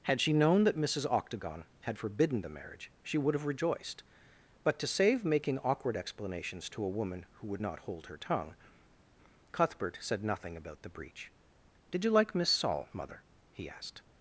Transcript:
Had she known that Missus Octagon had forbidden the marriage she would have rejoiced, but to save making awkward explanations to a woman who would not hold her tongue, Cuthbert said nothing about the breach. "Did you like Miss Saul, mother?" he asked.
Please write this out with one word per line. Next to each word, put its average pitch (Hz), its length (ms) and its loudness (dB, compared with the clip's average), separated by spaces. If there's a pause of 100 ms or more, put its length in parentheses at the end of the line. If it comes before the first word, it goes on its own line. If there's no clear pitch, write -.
Had 135 140 2
she 156 140 4
known 156 300 8
that 208 140 4
Missus 147 280 0
Octagon 92 600 -2 (160)
had 110 180 -4
forbidden 113 460 0
the 80 60 -8
marriage - 440 -14 (100)
she - 160 -2
would 147 160 2
have 147 120 -2
rejoiced, - 580 -2 (580)
but - 160 4
to - 80 -4
save 214 380 2
making 147 340 2
awkward 123 380 0
explanations 90 720 -6
to 107 140 -4
a 95 40 0
woman 92 440 -4
who - 160 -12
would 98 140 -4
not 95 200 -6
hold 85 240 -10
her - 120 -12
tongue, 87 380 -4 (960)
Cuthbert 104 500 0
said 104 220 -2
nothing 92 320 -4
about 78 280 -12
the - 60 -10
breach. - 420 -14 (580)
"Did 180 160 -2
you 226 60 4
like 214 240 6
Miss 175 160 2
Saul, 82 400 0
mother?" 71 320 -8 (300)
he - 160 -8
asked. - 320 -14 (200)